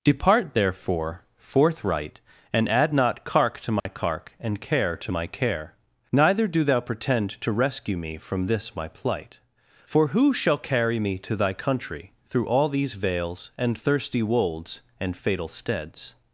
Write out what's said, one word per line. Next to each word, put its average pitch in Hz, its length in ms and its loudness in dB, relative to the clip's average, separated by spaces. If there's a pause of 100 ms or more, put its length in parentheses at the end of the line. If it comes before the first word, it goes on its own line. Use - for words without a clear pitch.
Depart, 180 520 2
therefore, 90 680 0 (120)
forthright 104 840 0 (300)
and 110 160 2
add 147 280 2
not 127 320 0
cark 131 340 2
to - 120 -4
my 104 180 -2
cark - 500 -4
and 107 220 -6
care 101 340 0
to - 160 -8
my 85 160 -2
care, 85 500 -4 (360)
neither 185 360 4
do 160 160 0
thou 135 160 4
pretend 117 520 -2
to - 200 -4
rescue 113 460 -2
me 80 200 -6
from 92 280 -4
this 92 300 -4
my 80 120 -4
plight; - 520 -6 (480)
for 156 220 2
who 247 260 4
shall 147 240 0
carry 117 400 0
me 101 180 0
to - 180 -4
thy 98 160 2
country 95 600 -6 (140)
through 123 180 0
all 135 220 2
these 139 260 -2
vales 90 640 -4
and 120 200 -2
thirsty 139 440 0
wolds 98 600 -2 (180)
and 92 160 -2
fatal 87 320 -2
steads?" - 680 -6 (180)